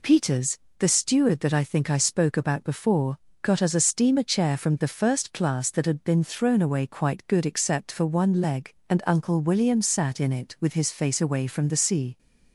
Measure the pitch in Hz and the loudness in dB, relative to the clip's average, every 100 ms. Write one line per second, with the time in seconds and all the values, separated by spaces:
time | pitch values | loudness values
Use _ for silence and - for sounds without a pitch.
0 | - 311 - 131 135 - - _ 185 - | 4 4 4 -2 -2 -8 -14 _ 0 0
1 | - 262 269 151 151 147 143 156 143 143 | 2 2 2 2 0 0 0 -2 0 0
2 | - - 160 - 147 143 - 147 226 175 | 0 0 0 0 -2 -2 -4 -4 0 0
3 | 135 139 - - - 190 175 165 - - | 0 -6 -14 -6 -2 2 2 2 0 2
4 | 247 269 - - 160 143 160 151 143 - | 2 2 0 0 0 0 0 0 -2 0
5 | 220 269 - - 160 131 131 - 160 151 | 0 0 -4 -2 -2 0 -2 -2 -2 -2
6 | - 165 160 - 240 240 160 139 135 - | 0 0 0 -2 2 2 2 0 -4 -2
7 | 147 135 - 185 151 - - 143 - - | -2 -2 0 0 0 -4 -2 -2 -4 -4
8 | 165 170 190 180 175 135 - _ _ 180 | -2 2 2 2 0 -2 -6 _ _ -2
9 | - 165 165 170 156 196 240 233 208 - | 2 0 2 0 2 2 2 2 0 0
10 | 139 131 139 127 - - 160 165 151 - | -2 0 -2 -2 -6 -4 -2 0 -4 -2
11 | 147 - 156 135 131 - 147 147 - 170 | -2 0 -2 -2 -4 -2 -2 0 0 0
12 | 127 - _ _ _ | -2 -10 _ _ _